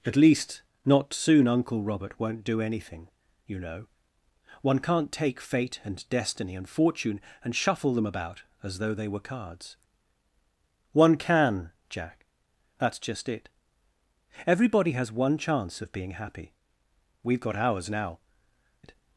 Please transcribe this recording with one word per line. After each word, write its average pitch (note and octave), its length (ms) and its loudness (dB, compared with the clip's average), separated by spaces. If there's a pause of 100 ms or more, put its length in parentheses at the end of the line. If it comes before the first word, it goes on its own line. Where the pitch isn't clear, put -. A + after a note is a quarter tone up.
"At A2+ 120 -4
least, D3+ 480 6 (200)
not C#3 300 4
soon D3+ 340 6
uncle A#2+ 360 0
Robert G2+ 360 -6
won't A2 240 -4
do A2+ 160 0
anything, G#2+ 500 -6 (360)
you G2 140 -10
know. F2 260 -10 (760)
One C3+ 160 2
can't D#3+ 320 -2
take C#3+ 280 -4
fate B2 440 -4
and G2 260 -10
destiny F#2+ 460 -4
and F2+ 120 -12
fortune D#3 540 0 (220)
and A#2+ 120 -6
shuffle D#3 380 0
them A2+ 140 0
about F2+ 340 -8 (220)
as F#2 160 -10
though G#2+ 160 -4
they G#2+ 120 -6
were G2+ 120 -6
cards." G2+ 580 -14 (1120)
"One D#3+ 260 6
can, A#2+ 540 0 (160)
Jack! - 380 -12 (540)
That's A#2+ 180 -2
just - 320 -8
it. - 200 -10 (1000)
Everybody F#3 460 4
has B2 180 -4
one C3 260 2
chance C3+ 440 -4
of G#2+ 100 -12
being F#2+ 200 -8
happy. F#2+ 420 -14 (680)
We've A#2+ 200 0
got A2 140 -4
ours G2+ 340 -2
now, G#2 300 -6 (600)
it." - 120 -20 (240)